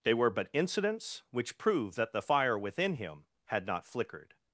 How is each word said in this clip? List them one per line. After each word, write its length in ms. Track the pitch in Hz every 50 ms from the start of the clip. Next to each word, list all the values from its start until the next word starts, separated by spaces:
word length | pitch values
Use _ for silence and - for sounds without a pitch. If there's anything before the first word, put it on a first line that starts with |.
| _
They 100 | 113 113
were 160 | 117 123 117
but 200 | 101 104 95 - -
incidents 680 | 143 180 180 - 214 190 208 220 220 - - - - _ _
which 260 | - 123 123 - -
proved 420 | - - 220 208 151 110 98 87
that 160 | 117 113 -
the 100 | - 107
fire 380 | - - 147 143 135 127 113 101
within 360 | 101 101 95 - 185 196 180
him 320 | 120 104 82 76 73 _ _ _ _ _
had 200 | - 113 104 92
not 200 | 101 92 87 -
flickered. 500 | - - 123 113 - - 76 78 _ - _ _ _